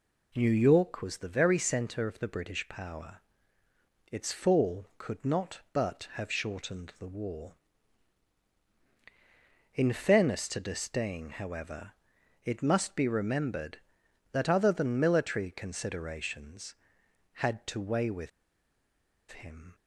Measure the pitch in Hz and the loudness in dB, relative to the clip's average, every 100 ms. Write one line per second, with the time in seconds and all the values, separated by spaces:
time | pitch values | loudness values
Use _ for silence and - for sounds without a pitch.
0 | _ _ _ 120 117 110 123 165 180 - | _ _ _ 2 4 6 8 8 6 -4
1 | 92 - 90 107 170 185 - 123 120 - | -8 -8 -4 2 4 4 2 0 -2 -2
2 | 110 - 117 - - 90 - - 92 80 | -4 -4 -6 -6 -6 -8 -8 -10 -8 -10
3 | 82 - _ _ _ _ _ _ _ _ | -12 -18 _ _ _ _ _ _ _ _
4 | _ 110 - - 185 180 98 90 98 _ | _ -8 -8 0 4 6 4 -2 -12 _
5 | - 110 131 165 180 - _ 143 104 - | -8 -4 0 0 -2 -14 _ 0 0 -4
6 | - - 107 - 113 98 - 92 90 - | -12 -8 -4 -2 -2 -6 -8 -10 -12 -12
7 | 95 98 104 78 80 _ _ _ _ _ | -10 -6 -6 -6 -12 _ _ _ _ _
8 | _ _ _ _ _ _ _ _ _ _ | _ _ _ _ _ _ _ _ _ _
9 | - _ _ _ _ _ _ - 127 120 | -20 _ _ _ _ _ _ 0 0 2
10 | - 214 170 95 - - 95 87 - 123 | 6 6 6 0 -4 -6 -6 -8 -4 -4
11 | 107 87 80 73 95 85 80 76 92 _ | -2 -4 -8 -8 -8 -6 -8 -10 -12 _
12 | _ _ _ _ - 113 135 185 - - | _ _ _ _ -6 -2 2 2 2 0
13 | 127 113 104 139 143 90 78 - _ _ | 0 2 0 0 -2 -4 -8 -14 _ _
14 | _ _ _ 135 131 185 208 180 135 120 | _ _ _ -2 2 4 4 4 0 2
15 | 160 170 - 113 92 - 95 - 104 90 | 4 4 2 -4 -6 -8 -8 -6 -6 -4
16 | 82 80 - - 73 95 - - _ _ | -6 -6 -8 -10 -14 -14 -16 -16 _ _
17 | _ _ _ - 123 113 - 113 98 117 | _ _ _ -2 -2 -2 -8 -6 -2 0
18 | 117 92 80 _ _ _ _ _ _ _ | 0 -4 -8 _ _ _ _ _ _ _
19 | _ _ _ - 85 80 85 - | _ _ _ -16 -16 -16 -18 -20